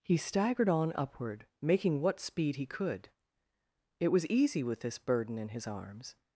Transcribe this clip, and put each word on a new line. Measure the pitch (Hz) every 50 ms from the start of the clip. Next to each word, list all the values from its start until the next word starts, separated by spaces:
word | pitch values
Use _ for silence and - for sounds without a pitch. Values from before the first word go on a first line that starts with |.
| _
He | - 180
staggered | 156 - - - 196 202 233 254 - 233 196
on | 170 160 160 165 -
upward, | - 143 - - - 123 113 104 107 - _ _ _
making | - 151 180 196 208 185 151 139
what | 151 190 190 -
speed | - - _ - 160 147 135
he | 131 139
could. | - - - 196 - 110 92 - - _ _ _ _ _ _ _ _ _ _ _ _ _ _ _ _ _ _
It | 170 170
was | 165 185 160
easy | - 226 247 285 285 - 165 127
with | 120 113 -
this | - 120 -
burden | - _ - 127 120 113 110 113
in | 113 110 107
his | 104 117 -
arms. | 110 104 98 95 98 101 113 123 - - _ _ _ _